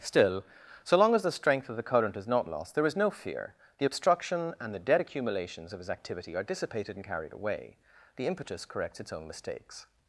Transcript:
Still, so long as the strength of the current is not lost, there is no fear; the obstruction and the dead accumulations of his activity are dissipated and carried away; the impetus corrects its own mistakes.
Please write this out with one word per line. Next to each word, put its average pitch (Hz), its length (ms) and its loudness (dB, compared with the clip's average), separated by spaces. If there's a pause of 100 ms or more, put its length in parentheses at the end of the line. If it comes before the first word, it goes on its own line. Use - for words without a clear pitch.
Still, 98 400 4 (400)
so - 140 4
long 214 160 8
as 226 80 4
the 175 100 0
strength 135 380 2
of 117 80 -6
the 117 60 -6
current 110 340 2
is 98 100 -8
not 117 220 2
lost, 80 280 -6
there 151 120 2
is 143 80 0
no 202 160 2
fear; 64 440 -8 (240)
the 139 60 2
obstruction 170 760 2
and 113 120 -6
the 95 60 -6
dead 131 220 4
accumulations 98 760 -4
of 95 60 -10
his 90 100 -10
activity 87 460 -8
are 92 80 -2
dissipated 110 540 -6
and 98 80 -12
carried 82 280 -6
away; 82 440 -6 (400)
the 127 100 -4
impetus 165 380 -6
corrects 87 340 -6
its - 140 -10
own 80 160 -8
mistakes. - 580 -10 (220)